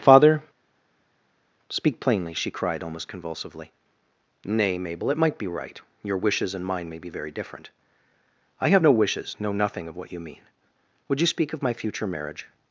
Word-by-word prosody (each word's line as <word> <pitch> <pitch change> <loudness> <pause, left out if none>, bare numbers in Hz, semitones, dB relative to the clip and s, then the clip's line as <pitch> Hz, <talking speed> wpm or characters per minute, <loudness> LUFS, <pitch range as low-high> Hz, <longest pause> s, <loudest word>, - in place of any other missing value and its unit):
"Father, 150 +3 +10 1.3
speak - - +1
plainly!" 85 -4 +1
she - - -1
cried, - - -3
almost 80 0 -7
convulsively. 85 -3 -9 0.7
"Nay, 100 -3 +2
Mabel, 85 +2 -4
it 145 - +2
might 160 -1 +2
be 105 - -4
right; 85 -1 -7 0.2
your 100 -2 -1
wishes 100 -2 +1
and 95 -2 -6
mine 90 -2 -3
may 80 0 -10
be 90 - -11
very 75 -2 -7
different." - - -10 0.9
"I - - +3
have 195 -3 +7
no 155 -3 +8
wishes 110 -6 +2
know 105 -1 -2
nothing 100 -4 -1
of 80 - -11
what 90 - -10
you 90 - -7
mean. 80 -3 -12 0.7
Would 140 +2 0
you 170 - +5
speak 160 -2 +1
of 155 - -6
my 125 -2 +2
future 110 -1 -4
marriage?" 75 -4 -7
95 Hz, 180 wpm, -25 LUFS, 85-130 Hz, 1.3 s, Father